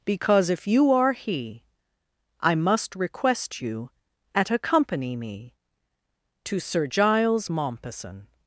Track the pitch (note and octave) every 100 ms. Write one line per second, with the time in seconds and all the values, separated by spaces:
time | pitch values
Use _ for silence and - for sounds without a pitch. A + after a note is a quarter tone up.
0 | - G3 - G3+ F3 F3+ - A#3 C#4+ B3+
1 | B3+ B3+ - D#3 A2+ A#2 _ _ _ _
2 | _ _ _ _ E3 D#3+ E3+ A3 - F#3
3 | F3+ - B3+ A#3+ - - A#2+ A2 C3 _
4 | _ _ _ G3 F#3+ A#3 - E4 C#4+ D3
5 | B2+ A#2+ A2+ G2+ A#2+ _ _ _ _ _
6 | _ _ _ _ - F#3+ - F3 C#3+ G3
7 | G#3 A3 A3+ A3+ G3 E3 C#3+ A#2 B2 -
8 | F#2+ G2 G#2 _